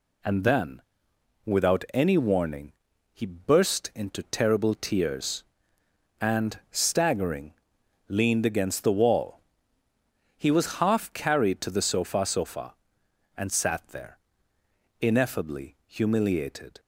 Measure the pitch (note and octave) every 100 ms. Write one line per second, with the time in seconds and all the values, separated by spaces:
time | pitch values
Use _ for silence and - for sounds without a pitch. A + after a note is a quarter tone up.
0 | _ _ - G2 G#2 C3+ D#2 B1 _ _
1 | _ _ _ _ - G2 F2+ F#2 - B2
2 | E3 F#3 A2+ F#2+ E2 C#2+ D2 _ _ _
3 | _ - G#2+ E2+ - D#3+ G3 - - -
4 | G2+ - - - A2 G#2+ A2 G#2+ - G2
5 | D#2+ C2+ - - _ _ _ _ _ _
6 | _ _ A2 A2+ A2 - _ - - -
7 | E3+ A2+ F#2 D2 D2+ _ _ _ _ _
8 | _ G2 A#2 A2+ A2+ G#2+ F#2+ - A#2 G2
9 | A#2 F#2 G1+ - _ _ _ _ _ _
10 | _ _ _ _ D3+ D#3 - - F3+ A3
11 | - - D#3 D3+ G#2 F#2 - F#2+ - F#2+
12 | F2 G2+ F#2+ - E2 - B1+ _ _ _
13 | _ _ _ - G2 - - E2 _ C2+
14 | B1 - _ _ _ _ _ _ _ _
15 | A#2 A#2 B2+ - D#2+ C#2+ C2+ _ _ -
16 | A2 A2 G#2 F2 C2+ - C2+ -